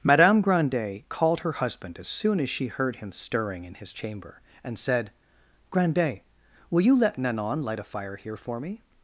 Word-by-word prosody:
Madame 165 +9 +8
Grandet 130 - +1
called 165 0 +2
her 165 -2 -2
husband 105 -10 -5
as 90 - -11
soon 210 - +2
as 135 -4 -1
she 130 0 -2
heard 130 -1 -2
him 105 -5 -11
stirring 100 -2 -3
in 90 +2 -15
his 100 -2 -11
chamber, 105 -7 -10 0.2
and 115 -4 -6
said, 120 -5 0 0.6
"Grandet, 175 -5 +1 0.5
will 170 - +4
you 255 +7 +7
let 215 - +2
Nanon 120 +2 -2
light 110 -5 -4
a - - -8
fire 100 -1 -8
here 110 +2 -10
for 120 +2 -7
me? 205 +9 -9
125 Hz, 185 wpm, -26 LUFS, 105-165 Hz, 0.6 s, Madame